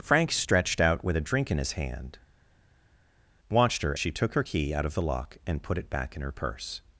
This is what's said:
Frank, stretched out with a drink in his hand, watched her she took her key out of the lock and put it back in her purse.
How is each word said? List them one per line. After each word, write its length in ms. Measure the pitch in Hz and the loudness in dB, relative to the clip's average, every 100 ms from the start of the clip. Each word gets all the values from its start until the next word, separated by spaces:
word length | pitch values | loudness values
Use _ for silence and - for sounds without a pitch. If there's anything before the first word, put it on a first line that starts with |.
Frank, 300 | - 147 165 | 4 4 4
stretched 500 | - - 92 - - | 0 4 4 4 4
out 220 | 82 82 | 4 4
with 120 | 92 | 0
a 60 | 80 | 0
drink 300 | 76 135 135 | 0 -2 0
in 80 | 76 | 0
his 140 | 67 | -2
hand, 440 | - 69 62 65 - _ _ _ _ _ _ _ _ _ _ _ _ _ | -4 -6 -6 -12 -16 _ _ _ _ _ _ _ _ _ _ _ _ _
watched 340 | 110 120 - | 4 4 2
her 140 | 78 | -2
she 160 | 71 - | -2 -4
took 240 | - 113 | -2 -2
her 100 | 139 | -2
key 320 | 127 82 71 | -2 -2 0
out 120 | 73 | 0
of 80 | 76 | -2
the 80 | 92 | -2
lock 360 | 82 64 62 - - | -2 -4 -6 -10 -6
and 160 | 78 | -6
put 140 | - 85 | -2 -6
it 120 | - | -4
back 260 | 71 67 | -6 -6
in 60 | - | -6
her 100 | 69 | -8
purse. 500 | - 62 53 - - _ | -4 -6 -6 -12 -14 _